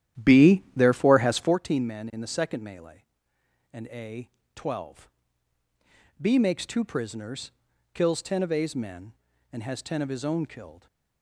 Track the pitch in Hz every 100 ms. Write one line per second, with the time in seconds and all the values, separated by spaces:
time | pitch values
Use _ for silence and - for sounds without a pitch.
0 | _ - 117 131 156 190 - - 123 123
1 | 139 135 123 117 - 180 - 143 120 107
2 | 110 113 117 - 160 135 107 92 82 78
3 | _ _ _ _ _ _ _ 113 113 120
4 | 113 113 120 _ _ - 160 113 78 -
5 | - _ _ _ _ _ _ _ _ _
6 | _ _ 170 262 202 175 - 233 220 135
7 | 113 110 107 135 - _ _ _ _ -
8 | 170 165 - 190 180 156 156 135 107 90
9 | 101 _ _ _ _ 123 113 127 - 156
10 | 139 131 147 165 151 - 90 80 _ _
11 | _ _